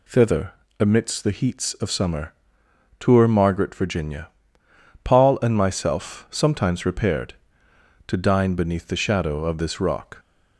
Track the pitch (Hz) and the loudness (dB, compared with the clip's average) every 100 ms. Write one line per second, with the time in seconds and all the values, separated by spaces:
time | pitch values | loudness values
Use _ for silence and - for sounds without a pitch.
0 | _ 127 113 73 78 _ _ _ 104 113 | _ 2 4 2 -4 _ _ _ 2 2
1 | 113 - 104 95 131 - - - 113 - | 0 -4 -4 -2 -4 -4 -10 -8 -8 -4
2 | 92 78 78 _ _ _ _ _ _ _ | -4 -4 -10 _ _ _ _ _ _ _
3 | - 120 117 107 98 95 95 - 92 87 | 4 6 6 4 2 2 -4 -4 -4 -4
4 | 76 73 78 _ _ _ _ _ _ _ | -6 -10 -14 _ _ _ _ _ _ _
5 | - 127 135 135 117 110 95 - 80 73 | 2 4 6 2 0 0 0 0 -4 -4
6 | - - - - 151 151 95 87 92 180 | -8 -18 -14 -2 0 0 -2 0 -4 -2
7 | 104 71 60 - _ _ _ _ _ _ | -2 -2 -6 -16 _ _ _ _ _ _
8 | - 92 92 95 95 90 85 85 - 90 | -6 -2 0 2 0 -2 -2 -4 -6 -6
9 | - 98 80 73 82 80 82 - 90 71 | -2 -2 -2 -4 -4 -4 -6 -2 -2 -4
10 | - - _ _ _ | -8 -20 _ _ _